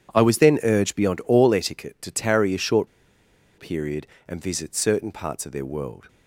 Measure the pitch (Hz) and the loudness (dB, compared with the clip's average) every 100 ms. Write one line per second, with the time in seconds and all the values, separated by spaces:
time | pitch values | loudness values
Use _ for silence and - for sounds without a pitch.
0 | - 110 113 113 156 151 113 104 101 - | 0 2 4 6 4 6 2 2 0 0
1 | 101 87 - 120 127 101 - - 71 _ | -2 -2 2 4 6 2 -4 -10 -16 _
2 | - - 110 110 101 92 - 110 - _ | -12 -6 0 2 0 -2 0 0 -2 _
3 | _ _ _ _ _ _ - 82 76 76 | _ _ _ _ _ _ -10 -6 -6 -8
4 | - _ - 87 92 82 78 - 110 104 | -10 _ -16 -10 -8 -8 -8 -4 0 -2
5 | 107 - 80 64 73 69 67 76 67 50 | -4 -10 -10 -10 -10 -10 -8 -8 -10 -12
6 | - _ | -20 _